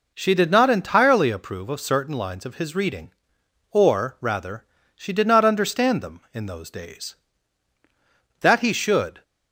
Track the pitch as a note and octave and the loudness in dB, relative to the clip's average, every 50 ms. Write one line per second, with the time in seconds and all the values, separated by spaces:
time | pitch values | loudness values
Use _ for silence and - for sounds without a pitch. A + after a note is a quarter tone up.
0 | _ _ _ - - F#3+ F#3+ F3 F3+ D#3 F#3 A3 B3+ C4+ A#3+ G3 F#3 - - G#3 | _ _ _ -6 -2 0 2 2 2 4 4 4 4 4 2 -2 -2 0 2 4
1 | B3 C#4 C4+ G#3+ D#3+ A#2+ G#2 F#2 - - G#2+ F#2 F#2 B2+ C#3+ - - - E3+ D3+ | 4 4 4 4 2 0 0 -4 -8 -10 -10 -10 -8 -8 -8 -8 -2 -2 -2 -2
2 | C3+ D3+ D3+ B2 G2+ F#2 F2+ F#2 - C3 B2 - E3+ D3+ D3+ F#3+ G3+ F3 G#2+ E2+ | -2 -4 -6 -6 -6 -6 -8 -10 -12 -14 -8 -8 -8 -6 -4 -4 -4 -4 -6 -8
3 | D#2 - _ _ _ _ _ _ _ _ _ _ _ _ - G#3 G3+ D#3+ A2 F#2+ | -16 -18 _ _ _ _ _ _ _ _ _ _ _ _ 2 4 6 6 4 2
4 | A2 B2+ - _ A#2+ A#2 G#2+ G2 E2+ F2+ G2+ A2+ _ _ _ _ _ _ _ _ | -2 -4 -6 _ -4 -4 -4 -4 -6 -10 -12 -12 _ _ _ _ _ _ _ _
5 | - - F#3 G#3 G#3+ G#3+ A#3 A3 A3 A3 G#3+ G#3 G3+ - - - B3 C4 A#3 D#3+ | -10 -6 -2 0 2 4 4 6 6 4 2 2 -2 -4 -2 -2 0 0 0 -2
6 | G#2 E2+ D#2 D#2 _ _ _ A#2 G#2+ G2 F2+ E2 E2 - - F2+ E2+ E2+ - - | -4 -8 -14 -18 _ _ _ -10 -8 -8 -10 -12 -14 -14 -14 -14 -14 -14 -14 -14
7 | - - - _ _ _ _ _ _ _ _ _ _ _ _ _ _ _ _ _ | -14 -14 -14 _ _ _ _ _ _ _ _ _ _ _ _ _ _ _ _ _
8 | _ _ _ _ _ _ _ _ - E3+ A3+ A3+ A#3+ A#3 F#3+ - - G#3 G#3 C#3+ | _ _ _ _ _ _ _ _ 4 4 4 4 2 -2 -2 -2 -2 0 0 0
9 | F#2+ D#2+ _ - _ _ _ _ _ _ | 0 -2 _ -18 _ _ _ _ _ _